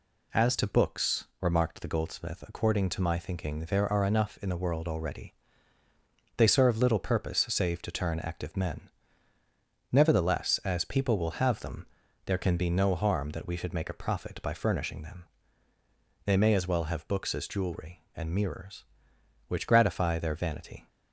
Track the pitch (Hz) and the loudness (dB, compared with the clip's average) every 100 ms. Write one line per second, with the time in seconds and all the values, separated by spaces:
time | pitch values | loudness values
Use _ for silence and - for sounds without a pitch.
0 | _ _ _ - 120 - 110 123 87 - | _ _ _ 2 2 2 2 2 2 0
1 | - - - _ 87 85 82 - - 80 | -4 -4 -8 _ 2 2 2 -2 -4 -2
2 | 80 - 82 85 - - 110 104 95 - | -2 -6 -8 -8 -10 0 2 2 0 0
3 | 90 85 - 87 80 76 82 98 104 104 | 0 0 -2 -6 -4 -4 0 0 2 2
4 | 98 110 107 - 98 87 90 82 82 80 | 2 2 0 -4 -4 -2 -2 -2 -2 -4
5 | 78 - - _ _ _ _ _ _ _ | -4 -6 -12 _ _ _ _ _ _ _
6 | _ _ _ - 113 - 127 110 123 110 | _ _ _ 2 4 6 4 6 2 2
7 | - 113 - - - - 90 87 - - | 2 -2 0 -4 -2 0 0 0 -6 -4
8 | 90 80 82 - 87 98 90 78 87 _ | -2 -2 -4 -6 -6 -2 -2 -4 -12 _
9 | _ _ _ _ _ _ _ _ _ 127 | _ _ _ _ _ _ _ _ _ 4
10 | 151 110 87 87 - - 98 87 - 135 | 6 4 2 0 -2 -4 -2 -2 -2 -2
11 | 131 104 82 - 131 - 80 76 - _ | 0 0 -2 0 0 0 -6 -10 -14 _
12 | _ _ - 92 95 87 90 87 98 85 | _ _ -4 0 2 2 2 2 2 2
13 | 104 85 73 76 - 87 87 90 78 - | 2 0 -2 -6 -6 -4 -4 -4 -4 -6
14 | - 95 - - 76 78 113 87 65 82 | -4 -4 -6 -6 -6 -2 -2 -2 -4 -8
15 | 76 87 - _ _ _ _ _ _ _ | -10 -12 -18 _ _ _ _ _ _ _
16 | _ _ - 98 107 101 90 85 80 80 | _ _ 0 4 4 4 2 0 0 -4
17 | - 98 - 76 - 98 92 - 85 87 | -2 -4 -2 -6 -4 -4 -4 -4 -10 -16
18 | _ - 80 92 98 - 98 - _ _ | _ -8 -2 0 -2 -4 -12 -18 _ _
19 | _ _ _ _ _ 87 - 117 104 - | _ _ _ _ _ -4 6 6 6 2
20 | 87 82 82 80 85 73 - 71 - _ | 0 0 -2 -2 -2 -4 -10 -18 -18 _
21 | _ | _